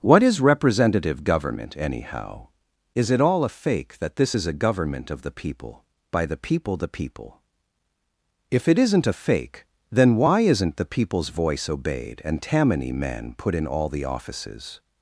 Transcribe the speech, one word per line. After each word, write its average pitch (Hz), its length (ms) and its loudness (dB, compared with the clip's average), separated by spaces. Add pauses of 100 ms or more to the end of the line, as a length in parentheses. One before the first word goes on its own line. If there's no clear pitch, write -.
What 165 220 8
is 233 180 2
representative 107 800 2
government, 69 540 -2
anyhow? 57 720 -8 (480)
Is 117 140 0
it 127 100 2
all 165 240 2
a 113 60 -2
fake - 480 -6
that - 180 -6
this 135 180 2
is 95 140 -2
a 85 60 -2
government 76 580 -2
of 69 120 -8
the 71 100 -8
people, - 500 -12 (300)
by 85 120 0
the 78 120 -4
people 107 400 -4
the 80 120 -6
people? - 520 -12 (1120)
If 127 160 0
it 165 100 6
isn't 208 300 4
a 101 40 2
fake, - 540 -4 (240)
then 123 260 6
why 151 260 4
isn't 98 340 2
the 92 100 -4
people's 95 440 -2
voice 80 380 -2
obeyed 65 560 -6
and 78 160 -2
Tammany 95 520 0
men 62 440 -6
put 90 200 -2
in 80 100 -2
all 73 220 -4
the 69 160 -4
offices? - 760 -10 (220)